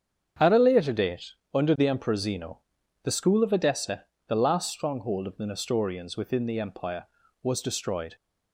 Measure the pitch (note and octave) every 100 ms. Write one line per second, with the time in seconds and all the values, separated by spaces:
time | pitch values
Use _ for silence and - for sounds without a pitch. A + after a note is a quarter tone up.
0 | _ _ _ - D#3+ A3+ B3 B3+ C#3 G#2+
1 | F#2 F2 - _ _ C3+ D3+ C#3+ C#3 B2+
2 | - G#2 G#2 F#2+ E2 - _ _ _ _
3 | - - F3+ G#3+ A3 G3 D3 C3+ - F#2+
4 | _ _ _ A2 C3 F3 - - D3+ C3
5 | A2+ F#2+ F#2+ - G#2 G2 - A#2+ G2+ F2+
6 | F2+ - G2+ B2+ A#2 A2+ G2+ - F2+ F2
7 | - _ _ _ B2+ B2+ B2+ - - F2+
8 | E2 - _ _ _